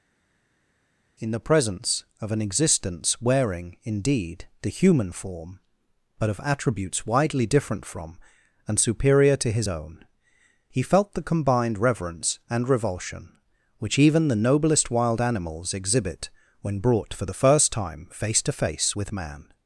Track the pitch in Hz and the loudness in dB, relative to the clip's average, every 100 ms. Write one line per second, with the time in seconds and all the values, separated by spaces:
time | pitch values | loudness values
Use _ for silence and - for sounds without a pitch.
0 | _ _ _ _ _ _ _ _ _ _ | _ _ _ _ _ _ _ _ _ _
1 | _ _ 113 110 - 156 110 87 - - | _ _ -4 -4 2 2 4 -4 -4 -6
2 | _ _ 104 110 107 92 160 - 98 85 | _ _ -4 -2 0 2 4 4 0 -4
3 | - - 117 135 120 87 87 - 117 107 | -4 -2 2 2 0 -4 -10 -12 -6 -2
4 | 113 139 82 85 - _ 107 - 190 156 | 0 0 -4 -10 -18 _ -6 4 6 6
5 | 95 - 98 87 82 98 _ _ _ _ | 2 -8 -12 -12 -12 -16 _ _ _ _
6 | _ - 110 98 143 143 - 98 92 - | _ -4 -2 -2 -4 -2 -2 -2 -4 -6
7 | - 120 151 139 110 143 - 110 - 101 | 0 0 2 0 2 2 0 -10 -8 -12
8 | 80 82 - _ _ _ - 104 - 107 | -12 -14 -20 _ _ _ -4 0 0 2
9 | 139 139 139 139 127 110 98 82 78 85 | 4 6 6 4 0 -2 -4 -6 -10 -18
10 | - _ _ _ _ _ _ 131 123 185 | -20 _ _ _ _ _ _ -4 2 2
11 | 202 - - 165 139 123 117 104 123 113 | 2 -6 -2 0 2 2 0 0 0 0
12 | 87 82 - - _ 117 123 127 107 92 | -6 -6 -6 -6 _ -2 2 2 0 -4
13 | - 87 90 _ _ _ _ _ 107 - | -8 -12 -16 _ _ _ _ _ -2 4
14 | 151 156 156 107 117 151 156 151 - 117 | 6 6 2 2 2 2 4 2 2 0
15 | 120 113 120 113 82 80 90 98 98 113 | 0 0 0 -2 -6 -8 -8 -6 0 0
16 | 92 73 - _ _ _ 104 101 123 113 | 0 -8 -14 _ _ _ -6 -2 2 2
17 | - - 92 - 135 151 - - 90 76 | 0 -8 -8 2 4 6 2 -2 -6 -10
18 | 78 - 107 110 - - 104 76 - 104 | -16 -8 -2 -2 -2 -2 -4 -2 -4 -4
19 | 101 101 80 73 - _ | -6 -8 -8 -12 -18 _